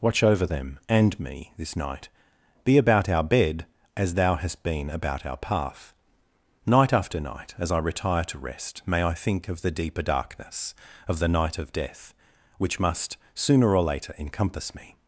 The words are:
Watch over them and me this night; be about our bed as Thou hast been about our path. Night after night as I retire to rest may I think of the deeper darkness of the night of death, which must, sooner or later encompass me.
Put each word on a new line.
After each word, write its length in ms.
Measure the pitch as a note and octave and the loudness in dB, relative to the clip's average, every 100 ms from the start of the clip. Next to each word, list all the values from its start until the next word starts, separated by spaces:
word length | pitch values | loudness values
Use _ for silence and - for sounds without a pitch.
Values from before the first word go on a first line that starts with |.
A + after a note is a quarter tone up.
Watch 220 | A#2 - | 2 4
over 240 | A2+ G2+ F2 | 4 4 2
them 320 | D2+ C2 C#2 - | -2 -6 -12 0
and 280 | A2+ G#2+ - | 4 4 2
me 340 | C2 C#2 - - | -10 -10 -14 -12
this 180 | D#2+ | -8
night; 340 | - C#2+ C2+ - _ _ _ _ _ | -6 -6 -8 -14 _ _ _ _ _
be 140 | - C#3 | 4 4
about 300 | A#2+ G#2+ F#2+ | 6 4 4
our 160 | E2 | 0
bed 440 | D#2 B2 D#2+ D#2+ - _ _ | 4 4 4 0 -10 _ _
as 200 | - F#2+ | -4 -2
Thou 240 | F2 F#2 E2 | 2 2 2
hast 260 | F#2 - | -2 -4
been 260 | E2+ D#2 D2 | -4 -4 -4
about 360 | E2 D2 C#2 | -6 -4 -6
our 100 | C#2 | -8
path. 580 | B1+ - G2 C#2 - - _ _ _ _ _ _ _ | -10 -4 -4 -4 -10 -20 _ _ _ _ _ _ _
Night 280 | - B2+ C3+ | 4 4 6
after 260 | A#2 F2+ E2+ | 2 0 -6
night 340 | D2 - - - | -6 -10 -16 -8
as 120 | E2+ | -2
I 80 | E2+ | 0
retire 440 | D#2+ - G2 E2+ | 0 -2 -2 -2
to 140 | D#2+ C#2+ | -2 -8
rest 420 | C2 C2 - - - | -12 -10 -12 -10 -4
may 160 | E2+ | 0
I 100 | F2 | 0
think 360 | E2 - F#2+ - | -2 -2 -4 -4
of 120 | E2+ | -6
the 120 | F2+ | -4
deeper 300 | D#2+ E2 - | -4 -6 -4
darkness 720 | D#2+ C#2 - - - - - - - - - | -2 -2 -4 -14 -14 -12 -12 -14 -20 -14 -6
of 100 | E2 | -2
the 100 | E2+ | 2
night 300 | E2 D#2+ - | 2 0 -4
of 140 | D#2 | -8
death, 420 | E2 C#2 - - _ _ _ _ _ | -6 -6 -10 -20 _ _ _ _ _
which 200 | F#2 - | -4 0
must, 380 | F2+ E2+ - - _ | -2 -2 -8 -12 _
sooner 400 | - - C#3 A#2 | -6 4 6 6
or 80 | F#2+ | 4
later 320 | E2 C#2+ - - | 2 -2 -8 -10
encompass 560 | D2 - G2 - - | -10 -2 -2 -2 -10
me. 220 | - - _ | -14 -20 _